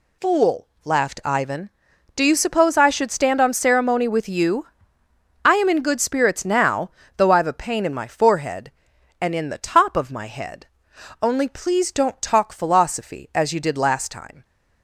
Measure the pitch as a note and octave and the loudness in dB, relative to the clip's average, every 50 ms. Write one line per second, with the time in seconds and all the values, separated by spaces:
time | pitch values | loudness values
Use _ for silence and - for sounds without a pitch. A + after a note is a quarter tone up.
0 | _ _ _ _ - F#4 F4+ D#4 A#3 E3+ A#2+ - _ _ _ _ _ D3 D#3 D3 | _ _ _ _ -2 0 2 4 4 2 2 -2 _ _ _ _ _ 0 0 0
1 | C#3 C#3 - - _ D3 C#3 C#3 C3+ C3+ C#3 D3 F#3+ G#3 _ _ _ _ _ _ | 0 -2 -6 -8 _ -2 -2 -2 -2 -4 -8 -10 -10 -14 _ _ _ _ _ _
2 | _ _ _ - C#4 C#4+ D#4 D4 - F4 - E4 E4 E4 D#4 D#4 C#4+ C#4+ - - | _ _ _ 0 2 2 2 2 0 0 2 4 4 4 4 4 4 4 2 -2
3 | C#4 B3 - - C#4 C4 C4 C4+ C4 B3+ B3+ - - B3+ B3 B3+ B3+ B3 A#3+ A#3+ | -6 -6 -2 0 0 0 2 2 2 0 0 0 2 2 2 2 2 0 0 0
4 | A#3+ A#3 G#3+ A3+ - - F#3 F3+ E3+ E3+ F#3+ C4 E4 _ _ _ _ _ _ _ | -2 0 -2 -2 -4 -2 -2 0 0 0 0 -2 -6 _ _ _ _ _ _ _
5 | _ _ _ _ _ _ _ _ _ C#4+ F4+ G#4 G4+ F#4+ E4+ D#4 C4 D4 C#4+ B3 | _ _ _ _ _ _ _ _ _ 2 2 4 2 2 0 0 0 -2 -2 -2
6 | - - - C4+ B3+ G#3 F3+ - - F#3+ G3+ A#3+ A3 C#3 G#2 G#2 F3 - _ _ | -4 -4 0 2 2 2 0 -2 -4 -2 0 2 2 2 0 -2 -8 -10 _ _
7 | - _ _ - G3 F#3+ F#3 F3 E3 D#3 C#3 - - A#3 A#3 A3 G3 E3+ C#3 B2+ | -20 _ _ 0 4 4 4 4 2 0 -6 -8 -8 -6 -6 -4 -4 -4 -6 -6
8 | A2+ - - _ A3 A3+ G#3 D#3+ C#3+ B2 F2+ F#2+ A#2 C#3 _ _ _ _ _ _ | -10 -12 -2 _ 4 4 4 2 -4 -10 -10 -10 -14 -18 _ _ _ _ _ _
9 | _ _ _ _ F3+ F3 E3 E3 D#3 C#3+ - - - - - E4 G4 G4+ - G#3+ | _ _ _ _ -4 -4 -4 -4 -4 -6 -8 -10 -10 2 4 4 4 4 0 -4
10 | C3+ B2 C3+ A#2 G#2+ A2 A2 C3 G#2 - - - - _ _ _ _ _ _ - | -4 -4 -10 -12 -12 -12 -12 -12 -12 -12 -12 -18 -20 _ _ _ _ _ _ -20
11 | - - - _ - A#3 B3 C4 C#4 C4 _ - - F4+ F4+ F4+ F4+ - _ - | -20 -20 -8 _ -2 -2 0 0 -2 -4 _ -8 -4 -2 0 0 -2 -2 _ -2
12 | C4+ C4 - _ - - - A3 G#3 - - - F3 D#3+ F3 F#3 F3 D#3 - - | -2 -2 -2 _ -6 0 0 0 0 0 -8 -8 -2 4 4 4 4 4 -2 -12
13 | - - - - - _ _ E3 D#3 C#3+ E3 D#3+ D3 D#3+ C#3+ C#3 C3+ C#3 C3 B2+ | -12 -14 -18 -18 -18 _ _ -2 -2 -2 -4 -4 -4 -4 -2 0 0 0 0 -2
14 | - - - - - - - D3 _ _ _ _ _ _ _ _ | -6 -12 -12 -16 -18 -20 -20 -20 _ _ _ _ _ _ _ _